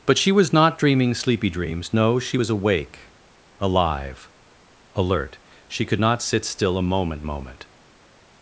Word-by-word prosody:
But 135 - +4
she 195 - +4
was 195 -3 +4
not 160 +1 +5
dreaming 130 -4 +3
sleepy 115 -3 -1
dreams 85 -1 -7
no, 110 +2 +3
she 125 +1 -3
was 120 -3 0
awake, 105 -2 -2 0.5
alive, 80 -9 -2 0.6
alert, 95 -1 -2 0.3
she - - -4
could - - -2
not 115 +3 +2
sit 115 -1 -1
still 95 -3 -1
a 95 - -2
moment 90 -4 -2
moment. 70 -4 -11
105 Hz, 150 wpm, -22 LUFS, 85-125 Hz, 0.6 s, not